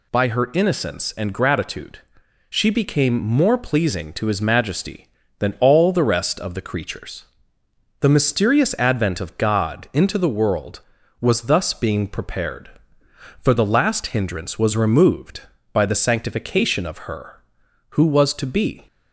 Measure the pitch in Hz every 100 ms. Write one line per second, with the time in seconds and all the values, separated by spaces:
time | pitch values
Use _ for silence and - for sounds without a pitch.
0 | _ 120 127 117 120 170 202 - 82 71
1 | - - 104 98 127 143 - 92 - -
2 | _ _ _ _ _ - 214 214 - 147
3 | 131 120 107 120 185 240 - 151 165 95
4 | 80 - 110 98 107 117 113 87 76 -
5 | _ _ _ _ 101 - 127 156 175 180
6 | 131 90 - - 92 90 - 90 - -
7 | - - _ _ _ _ _ _ _ _
8 | 139 147 - - 208 285 269 - 123 127
9 | 104 90 87 - 110 104 80 69 - 135
10 | 190 202 175 107 110 85 71 - _ _
11 | _ _ 120 117 117 160 - - 113 104
12 | 101 - - 95 82 64 - - _ _
13 | _ _ - - - 120 104 113 180 220
14 | - 110 92 85 85 - 110 107 110 123
15 | 175 76 - - - _ _ 107 101 107
16 | - 113 113 107 - 190 - - 85 85
17 | - 78 - - _ _ _ _ _ -
18 | 160 143 143 - 131 202 190 - _ _
19 | _